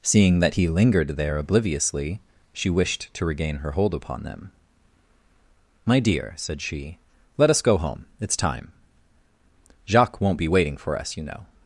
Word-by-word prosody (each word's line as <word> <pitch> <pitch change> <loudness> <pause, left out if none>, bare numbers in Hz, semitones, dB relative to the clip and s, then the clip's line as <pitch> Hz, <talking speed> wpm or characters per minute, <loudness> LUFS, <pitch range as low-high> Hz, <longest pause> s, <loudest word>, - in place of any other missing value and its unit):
Seeing 95 -5 +5
that 90 - +2
he 90 -4 +2
lingered 90 - +3
there 75 0 -3
obliviously, 75 -1 -1 0.3
she 95 - -3
wished 90 +1 -1
to - - -4
regain 80 -1 -3
her 75 0 -7
hold 100 +5 0
upon - - -8
them. - - -13 1.3
'My 125 +3 +5
dear,' 110 -5 -1
said - - -7
she, 75 +5 -8 0.4
'let 150 +2 +6
us 155 - +5
go 100 - +4
home; 80 -5 -7
it's - - -1
time. - - -3 1.2
Jacques 120 +1 +4
won't 100 -3 +1
be 85 - -2
waiting 80 -5 +2
for - - -5
us, - - -7
you 80 - -8
know. 75 - -13
90 Hz, 165 wpm, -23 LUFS, 75-105 Hz, 1.3 s, let